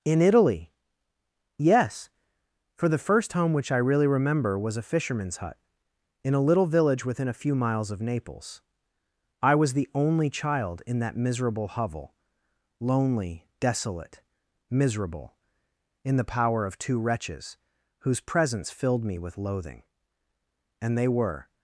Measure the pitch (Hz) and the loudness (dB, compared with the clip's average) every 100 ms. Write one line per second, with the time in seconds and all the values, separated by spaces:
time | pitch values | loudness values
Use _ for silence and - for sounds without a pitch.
0 | 151 160 180 233 170 85 82 _ _ _ | 2 4 6 6 6 2 -8 _ _ _
1 | _ _ _ _ _ - 151 233 131 - | _ _ _ _ _ 0 4 4 4 -6
2 | - _ _ _ _ _ _ _ 170 156 | -20 _ _ _ _ _ _ _ 0 0
3 | - 214 - 175 165 151 - 127 123 143 | 2 0 2 0 0 0 0 0 2 4
4 | 147 135 139 151 110 98 110 110 - 165 | 4 2 2 0 0 0 -2 -6 -2 -4
5 | - 120 95 - 85 - _ _ _ _ | -2 -6 -6 -8 -10 -12 _ _ _ _
6 | _ _ 135 139 139 180 180 165 151 131 | _ _ -2 0 4 4 4 4 4 2
7 | 127 120 127 117 147 135 117 110 104 98 | -2 -4 -4 -4 -2 0 0 0 -4 -4
8 | 113 120 - - - - _ _ _ _ | -4 -4 -6 -16 -16 -20 _ _ _ _
9 | _ _ _ _ 127 147 151 131 135 139 | _ _ _ _ 2 4 4 0 -2 0
10 | 147 160 151 - 151 143 98 85 - 120 | 0 2 0 -2 -4 -2 -4 -8 -4 -2
11 | 117 - 123 120 123 110 104 - 110 78 | -2 -2 -2 0 -2 -2 -6 -4 -6 -6
12 | 69 _ _ _ _ _ _ _ 120 135 | -14 _ _ _ _ _ _ _ 0 2
13 | 135 120 90 82 _ _ 123 - 113 85 | 2 0 -2 -8 _ _ -2 -2 -6 -8
14 | - - _ _ _ _ _ 127 139 107 | -12 -18 _ _ _ _ _ 2 2 0
15 | 92 78 62 _ _ _ _ _ _ _ | -6 -8 -14 _ _ _ _ _ _ _
16 | 135 135 110 123 117 113 98 - - 120 | -2 0 0 0 0 0 -2 -6 -4 -2
17 | 117 117 - 73 - - _ _ _ _ | 0 -2 -6 -12 -16 -20 _ _ _ _
18 | 135 123 - 170 156 113 - - 131 123 | -2 -2 0 0 0 -2 -8 -4 -2 0
19 | 110 87 85 98 101 98 80 58 _ _ | -2 -6 -8 -6 -4 -4 -6 -16 _ _
20 | _ _ _ _ _ _ _ _ 117 120 | _ _ _ _ _ _ _ _ -2 0
21 | 123 120 107 71 - _ | 0 2 0 -4 -14 _